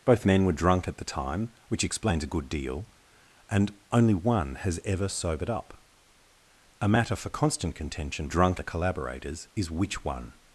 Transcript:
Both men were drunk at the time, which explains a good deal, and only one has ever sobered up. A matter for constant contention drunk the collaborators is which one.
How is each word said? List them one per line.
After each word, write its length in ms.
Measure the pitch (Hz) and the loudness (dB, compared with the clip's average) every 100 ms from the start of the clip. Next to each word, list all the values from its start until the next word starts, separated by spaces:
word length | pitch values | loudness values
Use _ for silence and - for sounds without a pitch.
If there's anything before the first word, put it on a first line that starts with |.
Both 220 | - 113 | 4 4
men 200 | 101 95 | 6 6
were 80 | 95 | 4
drunk 340 | 76 85 92 - | 4 4 2 0
at 100 | - | -8
the 80 | |
time, 460 | - - 67 85 117 _ _ | -8 -6 -4 -4 -6 _ _
which 160 | 113 | -4
explains 400 | 95 - 110 82 | -2 0 0 0
a 100 | 73 | 0
good 160 | 85 69 | -4 -4
deal, 380 | 78 65 69 104 _ _ _ _ _ - | -6 -4 -6 -10 _ _ _ _ _ -2
and 220 | 101 101 - _ | 2 2 -2 _
only 240 | 120 117 | 4 6
one 400 | 95 107 113 71 | 4 4 2 0
has 240 | 65 98 85 | -2 -4 -2
ever 240 | 107 92 98 | -2 -2 -2
sobered 420 | - 87 78 92 | -2 -4 -2 -4
up. 340 | 113 - - _ _ _ _ _ _ _ _ _ _ | -6 -8 -20 _ _ _ _ _ _ _ _ _ _
A 60 | 104 | 2
matter 280 | 110 113 | 2 2
for 140 | - 98 | -4 -6
constant 460 | - 151 - 85 | -2 -2 0 -4
contention 520 | - 71 - 73 - 73 | -6 -8 -6 -6 -6 -2
drunk 340 | 80 90 90 | 2 2 2
the 80 | |
collaborators 840 | - 85 90 87 64 64 73 76 - - | -4 -2 -2 -2 -8 -8 -10 -12 -8 -6
is 140 | 85 | -4
which 340 | 80 98 - | -2 -2 -2
one. 320 | 76 65 60 - _ | -6 -8 -10 -18 _